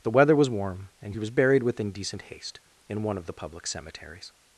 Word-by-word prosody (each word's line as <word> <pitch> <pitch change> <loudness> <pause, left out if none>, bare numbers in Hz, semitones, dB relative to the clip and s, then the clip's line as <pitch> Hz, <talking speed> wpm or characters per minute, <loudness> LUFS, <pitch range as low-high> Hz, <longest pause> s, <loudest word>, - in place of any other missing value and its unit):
The 115 - -2
weather 145 +6 +8
was 145 -2 +5
warm, 95 -3 -6
and 105 -1 -12
he 110 - -8
was 110 0 -6
buried 130 +1 +4
with 120 -2 -1
indecent 100 -3 -6
haste - - -13 0.3
in 105 +1 -6
one 105 -2 -3
of 90 - -11
the - - -9
public - - -14
cemeteries. - - -10
110 Hz, 225 wpm, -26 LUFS, 100-125 Hz, 0.3 s, weather